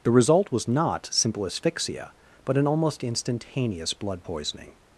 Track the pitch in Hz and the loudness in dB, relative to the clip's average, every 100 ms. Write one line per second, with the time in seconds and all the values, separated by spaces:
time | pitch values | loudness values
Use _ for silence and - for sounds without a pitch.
0 | 117 123 117 170 202 113 - 127 165 85 | 6 6 8 4 4 -2 0 0 0 -2
1 | - - 117 104 92 - 170 - - 71 | -2 0 2 0 -6 -2 -4 -2 -8 -8
2 | - - - - - 135 143 156 160 - | -12 -18 -20 -10 -2 2 2 2 0 -2
3 | 123 117 - 117 - 139 120 87 82 - | -6 -4 -4 -6 -6 -4 -4 -4 -8 -6
4 | 101 90 - 80 73 73 - - _ | -8 -8 -8 -6 -8 -10 -18 -20 _